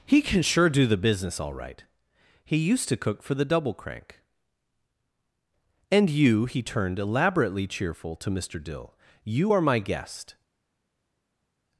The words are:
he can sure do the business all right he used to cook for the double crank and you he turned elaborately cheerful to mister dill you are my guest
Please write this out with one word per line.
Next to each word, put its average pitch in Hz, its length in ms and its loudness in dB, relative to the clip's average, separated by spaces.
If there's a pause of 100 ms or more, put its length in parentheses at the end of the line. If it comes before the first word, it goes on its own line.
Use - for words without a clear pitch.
he 294 160 6
can 196 200 2
sure 170 280 2
do 135 180 4
the 110 100 4
business 95 420 -2
all 73 140 -6
right 64 300 -14 (600)
he - 140 -2
used 185 320 0
to 120 80 0
cook - 260 -4
for 143 120 -4
the 139 100 0
double 147 300 -2
crank - 480 -14 (1700)
and 202 180 4
you 139 360 4
he 123 180 -4
turned 92 340 -2
elaborately 104 720 0
cheerful 82 480 -6
to - 160 -6
mister 90 280 -6
dill 73 360 -12 (280)
you 151 300 0
are 202 100 4
my 131 200 2
guest - 560 -8 (1400)